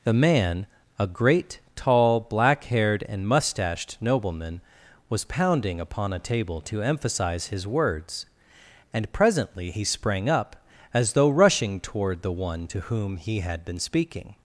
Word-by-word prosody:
The 115 - +2
man, 115 - +4 0.3
a 100 - +2
great, 125 - +2 0.2
tall, 120 -3 +5
black 115 +6 +2
haired 105 -4 +1
and 100 -1 -6
mustached 125 - 0
nobleman, 90 -9 -2 0.5
was - - -2
pounding 140 - 0
upon 100 +4 -5
a 90 - -5
table 90 -4 -4
to 105 +7 -6
emphasize 110 - -1
his 100 -1 -7
words, 80 - -2 0.7
and 110 -2 -3
presently 100 - +1
he 105 +3 -6
sprang 100 -1 -1
up - - 0 0.4
as 120 -3 +2
though 145 +1 +6
rushing 140 - +5
toward 95 -4 -4
the 95 - -3
one 85 -2 -5
to 95 +3 -7
whom 100 -4 -4
he 105 +6 -4
had 85 -1 -7
been 90 0 -8
speaking. 155 - -3
105 Hz, 150 wpm, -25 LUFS, 90-125 Hz, 0.7 s, though